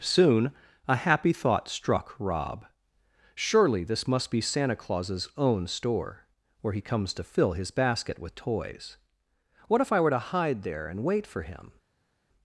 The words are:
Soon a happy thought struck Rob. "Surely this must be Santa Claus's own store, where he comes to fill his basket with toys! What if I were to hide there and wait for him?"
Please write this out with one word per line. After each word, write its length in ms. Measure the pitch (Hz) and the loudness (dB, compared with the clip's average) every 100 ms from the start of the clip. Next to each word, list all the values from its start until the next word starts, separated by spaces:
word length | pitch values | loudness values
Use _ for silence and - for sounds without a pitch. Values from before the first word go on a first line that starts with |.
Soon 480 | - - 180 113 123 - - _ - | 2 4 6 6 2 -2 -20 _ -2
a 80 | |
happy 360 | 131 180 151 175 | 0 2 2 2
thought 380 | 165 135 101 - | 2 2 0 -2
struck 460 | - - 104 - - | -6 0 0 -2 -8
Rob. 480 | 98 82 71 110 - _ _ _ _ _ _ | -4 -2 -4 -8 -14 _ _ _ _ _ _
"Surely 480 | - - 220 185 101 | -8 2 4 6 2
this 240 | 87 110 - | 0 -2 0
must 240 | 127 - | -2 0
be 100 | 117 | -2
Santa 340 | - 147 135 | 0 0 0
Claus's 540 | 110 - 90 90 92 - - | -2 -2 -4 -2 -6 -6 0
own 300 | 135 104 85 | 2 2 -2
store, 580 | - 123 107 - - _ _ _ _ | -4 -2 -2 -4 -12 _ _ _ _
where 120 | 110 | -4
he 80 | 101 | -4
comes 320 | - 113 98 | -2 -2 -2
to 100 | - | -6
fill 280 | - - 127 | -4 2 2
his 180 | 78 90 | 0 -4
basket 480 | - 131 113 - - | 0 0 0 -6 -8
with 180 | - | -10
toys! 640 | - - 107 - - - - _ _ _ _ _ _ - | -8 -4 -4 -4 -12 -18 -20 _ _ _ _ _ _ 0
What 140 | 233 | 2
if 100 | 262 | 4
I 80 | 202 | 4
were 100 | 160 | 4
to 220 | 127 - | 2 -2
hide 300 | 180 165 117 | -2 0 -2
there 260 | 95 78 78 | -4 -6 -6
and 160 | 92 | -4
wait 220 | 139 208 208 | -2 -2 -4
for 160 | 98 | -10
him?" 300 | 80 90 92 _ _ _ _ _ _ _ | -8 -14 -18 _ _ _ _ _ _ _